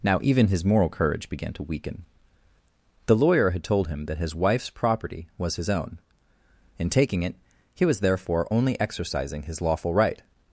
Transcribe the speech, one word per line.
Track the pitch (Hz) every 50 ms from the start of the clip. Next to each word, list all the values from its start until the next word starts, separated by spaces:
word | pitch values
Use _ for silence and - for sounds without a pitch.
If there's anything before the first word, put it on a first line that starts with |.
| -
Now | 101 95 87
even | - 135 135 131 117
his | 98 98 85 85
moral | 98 107 110 90 78
courage | - - 82 76 78 78 - -
began | - 69 71 78 78
to | - -
weaken. | 76 80 71 - - - 95 85 _ _ _ _ _ _ _ _ _ _ _ _ _ _ _ _ _ _ _ _
The | - 113
lawyer | 110 135 170 185 156 107 92
had | 87 85 -
told | - 107 101 92
him | 80 73 73 76
that | 73 82
his | 78 85 80 80
wife's | 82 90 98 127 127 - -
property | _ - - 117 110 110 - - - 82 87 _ _
was | - 90 87 -
his | - 82 98
own; | 101 87 78 78 80 85 _ _ _ _ _ _ _ _ _ _ _ _ _ _ _ -
in | 85 87
taking | - 127 143 - 104 90 85
it | 92 - _ _ _ _ _ _ _ _
he | - 185
was | 170 131 92
therefore | 101 92 95 90 - - 85 82 85 -
only | 107 117 127 131 127 -
exercising | 107 104 - - 85 - - 71 67 69 78 76
his | 73 82 82 -
lawful | 87 80 80 - - 85 85
right. | 98 110 95 - - _ _ _ _ _ _